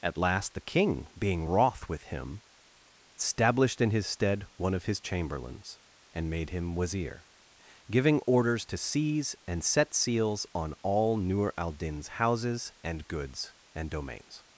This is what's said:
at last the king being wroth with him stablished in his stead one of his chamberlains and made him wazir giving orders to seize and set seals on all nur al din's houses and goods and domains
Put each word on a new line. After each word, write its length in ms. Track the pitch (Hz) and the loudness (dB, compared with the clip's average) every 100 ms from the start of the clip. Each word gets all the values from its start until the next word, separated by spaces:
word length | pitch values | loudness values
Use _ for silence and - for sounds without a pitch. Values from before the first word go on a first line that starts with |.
at 140 | 87 82 | -2 2
last 360 | 90 95 - | 2 2 -2
the 80 | - | -8
king 480 | - 160 196 82 - - | -2 2 2 0 -6 -4
being 280 | 101 87 | -2 0
wroth 460 | 80 92 127 - - | 2 4 4 0 -8
with 160 | 78 | -8
him 360 | - 76 64 90 - - - - - - - | -6 -8 -8 -10 -14 -20 -20 -20 -20 -20 -20
stablished 680 | - - - 117 120 131 - | -4 -4 4 4 6 2 4
in 100 | 117 | 2
his 160 | 110 98 | 2 0
stead 400 | - 101 101 101 | 0 0 0 -4
one 180 | - 92 | -2 0
of 120 | 92 | 0
his 160 | - 101 | 0 -4
chamberlains 800 | - 90 78 71 60 64 - - - - - | -2 -2 -2 -4 -8 -12 -14 -18 -20 -20 -12
and 160 | 82 82 | -6 -2
made 220 | 82 78 | -2 -4
him 240 | 90 87 | -4 -2
wazir 500 | 85 90 95 76 - - - - - - - - | -2 -2 -2 -4 -8 -18 -20 -20 -20 -20 -20 0
giving 300 | 113 143 151 | 2 4 4
orders 440 | - 123 120 117 - | 4 4 4 0 -2
to 100 | - | -4
seize 580 | - 147 151 151 139 - - | -2 0 0 0 -4 -8 -4
and 160 | 85 | -2
set 300 | - - - | 2 2 2
seals 540 | - - 117 110 104 101 | 0 2 2 2 0 -4
on 180 | 87 80 73 | -4 -4 -4
all 340 | 95 104 110 110 | 0 2 4 2
nur 360 | 92 98 104 - | 2 2 0 0
al 160 | 85 | -6
din's 340 | 76 80 76 - | -4 -6 -6 -8
houses 680 | - 117 117 120 120 - - | 0 0 2 -2 -4 -8 -8
and 240 | 85 82 - | -6 -6 -6
goods 480 | 78 69 62 - - - | -6 -6 -8 -12 -14 -14
and 160 | 80 78 | -8 -6
domains 540 | 78 69 57 - - - | -6 -8 -12 -16 -20 -20